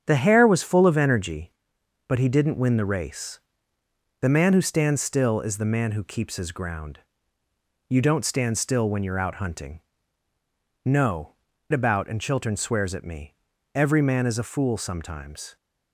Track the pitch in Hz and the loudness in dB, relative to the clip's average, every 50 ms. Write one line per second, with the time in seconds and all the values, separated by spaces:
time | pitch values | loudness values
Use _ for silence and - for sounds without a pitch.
0 | _ - 151 131 131 202 214 233 240 226 190 151 - - - 180 185 185 151 151 | _ 2 2 4 4 6 6 8 8 8 6 4 2 2 4 6 6 6 6 4
1 | 143 139 127 110 95 87 80 76 82 - _ _ _ _ _ _ _ _ _ _ | 4 4 2 2 0 -4 -8 -10 -10 -14 _ _ _ _ _ _ _ _ _ _
2 | _ - 135 120 131 127 120 147 147 156 123 - 127 123 120 110 104 95 101 92 | _ -4 -2 0 0 2 2 2 2 2 0 0 0 2 2 2 2 0 -2 -2
3 | 78 65 - - - - - _ _ _ _ _ _ _ _ _ _ _ _ _ | -4 -8 -10 -14 -14 -14 -16 _ _ _ _ _ _ _ _ _ _ _ _ _
4 | _ _ _ _ - 131 143 156 170 190 190 190 - - - 160 151 147 147 135 | _ _ _ _ 0 2 4 4 4 4 4 4 2 2 0 0 2 2 0 -2
5 | - - - 139 131 117 110 107 - 110 101 101 110 107 113 117 117 113 107 107 | -2 -2 0 0 2 2 0 0 -2 -4 -4 -2 -2 -2 0 0 -2 -2 -4 -6
6 | 95 - - - 107 - - - 90 82 - - 92 85 82 80 78 76 73 - | -8 -6 -6 -6 -6 -6 -6 -8 -8 -8 -8 -8 -8 -8 -8 -8 -10 -12 -14 -16
7 | _ _ _ _ _ _ _ _ _ _ _ _ _ _ _ _ _ _ 127 127 | _ _ _ _ _ _ _ _ _ _ _ _ _ _ _ _ _ _ 0 2
8 | 120 147 156 151 - - - 139 123 117 110 - - - 127 123 113 104 104 101 | 2 2 0 0 -2 -4 -4 -2 -2 -2 -2 -4 -4 -2 0 0 0 0 0 -2
9 | 98 95 92 95 92 90 - - 101 87 80 - 73 67 78 80 _ _ _ _ | -2 -2 -2 -2 -4 -4 -4 -6 -8 -8 -8 -8 -12 -14 -14 -16 _ _ _ _
10 | _ _ _ _ _ _ _ _ _ _ _ _ _ _ _ _ _ 127 135 143 | _ _ _ _ _ _ _ _ _ _ _ _ _ _ _ _ _ 0 2 2
11 | 139 113 90 80 73 - _ _ _ _ _ _ _ _ 151 131 117 120 107 98 | 2 0 -2 -6 -10 -14 _ _ _ _ _ _ _ _ -4 0 0 0 0 0
12 | - - 110 107 - - 139 127 - 117 104 - - - 120 104 101 90 95 82 | -2 -4 -6 -6 -4 -2 -4 -2 -2 -4 -4 -4 -4 -2 -2 -2 0 -2 -4 -8
13 | - 85 82 73 73 - _ _ _ _ _ _ _ _ _ 139 151 143 151 156 | -10 -10 -12 -12 -14 -16 _ _ _ _ _ _ _ _ _ 0 0 2 4 2
14 | 147 135 131 127 123 123 110 117 117 - - 147 139 123 117 104 - - 90 85 | 2 2 2 2 0 0 -2 -4 -6 -6 -4 -2 -2 -2 -2 -4 -6 -8 -8 -8
15 | - - 82 73 69 71 76 - - - - _ _ _ _ _ _ _ | -8 -10 -12 -12 -12 -14 -16 -16 -16 -18 -18 _ _ _ _ _ _ _